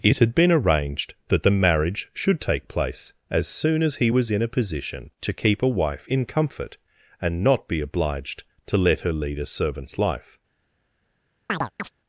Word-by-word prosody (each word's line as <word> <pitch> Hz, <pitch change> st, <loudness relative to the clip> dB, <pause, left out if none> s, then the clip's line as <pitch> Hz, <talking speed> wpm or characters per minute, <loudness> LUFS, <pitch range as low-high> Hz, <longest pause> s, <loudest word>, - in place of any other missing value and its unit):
It 105 Hz, -, +6 dB
had 115 Hz, -2 st, +4 dB
been 175 Hz, +5 st, +6 dB
arranged 75 Hz, -, +2 dB
that -, -, +2 dB
the 100 Hz, -, +6 dB
marriage 90 Hz, -1 st, +2 dB
should 195 Hz, -5 st, +1 dB
take -, -, -2 dB
place -, -, -4 dB, 0.2 s
as -, -, +1 dB
soon 160 Hz, +1 st, +2 dB
as 150 Hz, -3 st, 0 dB
he 120 Hz, -, +3 dB
was 120 Hz, 0 st, +2 dB
in 105 Hz, -1 st, +1 dB
a 115 Hz, -, +1 dB
position 110 Hz, -, -4 dB
to -, -, -3 dB
keep 105 Hz, +1 st, +1 dB
a 130 Hz, -, +4 dB
wife 75 Hz, -, -2 dB
in 130 Hz, 0 st, 0 dB
comfort 155 Hz, +3 st, -3 dB, 0.4 s
and 85 Hz, +2 st, -2 dB
not 135 Hz, -3 st, +3 dB
be 80 Hz, -2 st, -2 dB
obliged 75 Hz, -2 st, -4 dB, 0.2 s
to 100 Hz, -, +1 dB
let 90 Hz, -1 st, +4 dB
her 85 Hz, -2 st, -2 dB
lead 75 Hz, -1 st, -4 dB
a 75 Hz, -, -4 dB
servant's 70 Hz, -2 st, -4 dB
life. -, -, -2 dB
100 Hz, 175 wpm, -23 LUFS, 75-130 Hz, 0.4 s, It